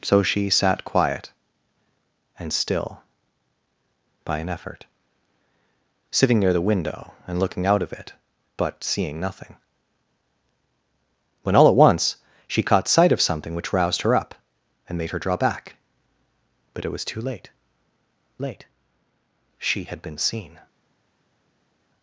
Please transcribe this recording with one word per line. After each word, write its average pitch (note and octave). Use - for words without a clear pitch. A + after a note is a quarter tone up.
So G2+
she G2+
sat F#2+
quiet D2+
and E2
still -
by D#2
an E2
effort; -
sitting A#2+
near F#2
the F2
window, -
and F2+
looking F#2
out G2+
of E2+
it, -
but -
seeing D#2+
nothing, -
when F#2+
all D3
at G2+
once A2+
she -
caught G2
sight E3+
of A2+
something E2
which -
roused F2+
her A#2+
up, -
and F2
made E2
her F2
draw F#2
back. -
But -
it E2
was E2
too -
late A#2+
late. B2+
She -
had -
been D#2
seen. E2+